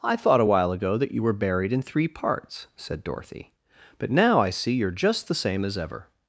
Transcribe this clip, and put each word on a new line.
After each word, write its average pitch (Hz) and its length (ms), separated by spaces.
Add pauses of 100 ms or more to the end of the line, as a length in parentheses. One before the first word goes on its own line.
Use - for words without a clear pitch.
"I 233 120
thought 151 260
a 110 40
while 92 280
ago 95 240
that 131 160
you 113 100
were 113 120
buried 98 400
in 131 80
three 156 260
parts," - 600 (100)
said - 260
Dorothy, - 480 (460)
"but - 120
now 190 300
I 95 100
see 120 240
you're 104 180
just 208 360
the 175 60
same 98 320
as 98 100
ever." 80 320 (200)